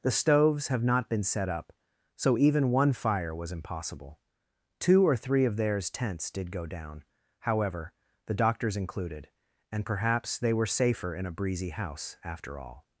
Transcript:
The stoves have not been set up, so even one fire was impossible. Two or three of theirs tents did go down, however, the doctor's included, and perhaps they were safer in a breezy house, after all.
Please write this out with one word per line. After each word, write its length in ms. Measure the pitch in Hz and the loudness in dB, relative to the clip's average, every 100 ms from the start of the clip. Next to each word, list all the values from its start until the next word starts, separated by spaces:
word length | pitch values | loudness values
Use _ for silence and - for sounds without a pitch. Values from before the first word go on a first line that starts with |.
The 80 | 165 | 0
stoves 560 | - - 147 151 147 - | 2 4 6 6 4 -2
have 160 | 123 | 0
not 260 | 120 127 - | 2 2 0
been 140 | 110 | -2
set 260 | 101 110 92 | 0 -2 -2
up, 240 | 82 - _ _ _ _ | -4 -8 _ _ _ _
so 220 | - 139 117 | -2 2 6
even 340 | 143 147 131 | 4 4 4
one 220 | 123 143 | 4 4
fire 420 | 127 113 101 82 | 2 0 0 -2
was 160 | 82 85 | -6 -6
impossible. 680 | 87 - 82 - 71 69 - _ _ _ _ _ _ | -8 -6 -8 -8 -10 -14 -18 _ _ _ _ _ _
Two 260 | - 190 | 4 6
or 100 | 185 | 6
three 300 | 123 127 135 | 2 2 2
of 120 | 127 104 | 2 2
theirs 320 | 107 104 92 | 0 0 -4
tents 420 | - 120 85 - | -4 -4 -4 -6
did 200 | 98 90 | -6 -6
go 140 | 90 | -6
down, 380 | 80 82 76 76 _ _ _ _ | -8 -10 -10 -14 _ _ _ _
however, 520 | - 110 101 85 80 _ _ _ | -2 0 0 -4 -10 _ _ _
the 80 | - | -6
doctor's 440 | 104 113 113 113 101 | 0 2 2 -2 -2
included, 520 | 95 - 87 76 - _ _ _ _ | -4 -6 -6 -8 -14 _ _ _ _
and 140 | 107 | -6
perhaps 540 | - 98 113 117 - - | -2 -2 0 0 -2 -2
they 140 | 117 | 0
were 120 | 113 | 0
safer 500 | 110 - 123 113 90 | 0 2 0 0 -4
in 100 | 82 | -4
a 60 | 95 | -6
breezy 380 | 85 98 90 90 | -4 -2 -2 -6
house, 480 | 80 90 71 - - | -6 -8 -8 -14 -12
after 340 | 87 82 - 69 | -12 -10 -10 -10
all. 300 | 64 62 _ _ | -10 -16 _ _